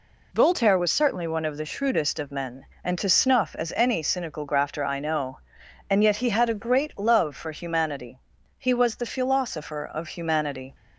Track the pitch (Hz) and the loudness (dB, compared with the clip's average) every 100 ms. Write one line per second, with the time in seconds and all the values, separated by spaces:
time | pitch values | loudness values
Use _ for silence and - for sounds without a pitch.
0 | _ _ _ - 294 359 220 185 175 - | _ _ _ 4 4 6 4 4 2 2
1 | 302 180 165 160 156 147 151 - 269 185 | 0 0 -2 -2 -2 -4 -8 -2 0 0
2 | 147 - 143 139 131 127 - - 170 180 | 0 -4 -6 -4 -6 -8 -18 -8 -4 -2
3 | 196 - 254 254 160 - 165 - 254 190 | 0 2 4 2 2 -4 -6 0 0 0
4 | 151 180 165 151 147 143 143 - 143 139 | -4 -4 -6 -6 0 0 0 -2 -4 -2
5 | 147 156 131 131 _ - - - - 196 | -2 -2 -2 -8 _ -20 -20 -20 0 4
6 | 214 202 247 202 240 220 233 254 294 - | 4 2 0 2 2 0 2 0 0 -2
7 | 214 226 156 139 160 151 170 165 156 143 | 2 4 2 -4 -8 -6 -2 0 0 -4
8 | 123 131 _ _ _ _ 254 240 240 226 | -8 -14 _ _ _ _ 0 2 2 0
9 | 233 - 254 262 254 156 - 151 147 156 | -6 -2 0 0 0 -6 -6 -8 -6 -6
10 | 165 - 165 156 151 131 131 - _ | -6 -6 0 0 0 -6 -10 -16 _